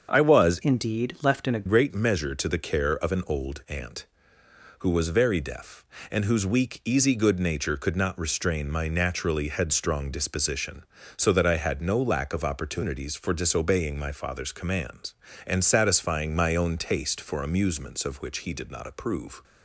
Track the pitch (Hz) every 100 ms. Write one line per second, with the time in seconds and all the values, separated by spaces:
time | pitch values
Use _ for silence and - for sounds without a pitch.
0 | - 139 151 139 87 87 151 123 117 113
1 | 123 - 143 131 - 113 92 110 139 98
2 | 117 92 71 67 82 82 - 78 71 76
3 | 82 92 - 71 67 69 - 73 58 -
4 | - _ _ _ _ - - - 92 85
5 | 82 87 123 92 69 62 - - _ -
6 | - 107 104 113 95 123 127 - 117 131
7 | 135 117 107 90 90 76 - 71 - 87
8 | 95 90 87 - 90 78 71 80 80 82
9 | 90 87 87 76 73 - 82 - - 76
10 | 69 69 - - - 71 - 69 - -
11 | - - - 90 87 80 76 69 85 110
12 | 123 78 67 78 73 69 - - 110 65
13 | 69 - - 82 87 87 80 92 78 71
14 | 71 69 69 69 67 - 87 95 71 -
15 | - _ - - - 92 90 113 107 90
16 | - 78 78 82 82 85 85 82 - 101
17 | 73 - - 78 71 92 98 73 64 -
18 | 69 67 64 - - - 60 - 58 -
19 | 117 - - - _ _